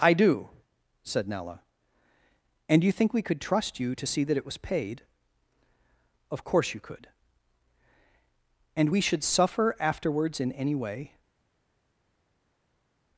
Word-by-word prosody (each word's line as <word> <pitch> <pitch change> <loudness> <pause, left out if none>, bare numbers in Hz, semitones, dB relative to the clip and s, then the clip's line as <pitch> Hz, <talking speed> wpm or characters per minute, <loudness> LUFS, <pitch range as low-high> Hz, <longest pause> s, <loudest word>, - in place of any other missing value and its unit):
'I 170 +2 +9
do,' 200 +4 +4 0.5
said - - -2
Nella. 90 -4 -8 1.1
'And 160 +2 +6
you 195 - +5
think 220 +2 +1
we 230 - +2
could 175 -7 -3
trust 190 +8 -1
you 125 0 -2
to 130 +2 -6
see 140 +3 +1
that 150 0 0
it 135 - -3
was - - -8
paid?' - - -5 1.3
'Of - - -7
course - - +2
you - - -12
could.' - - -16 1.7
'And 155 -1 +3
we 200 +4 +2
should 175 -4 +1
suffer 220 +5 +3
afterwards 155 0 -1
in 130 -1 -2
any 140 +2 -2
way? 130 +2 -7
155 Hz, 130 wpm, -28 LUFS, 135-185 Hz, 1.7 s, I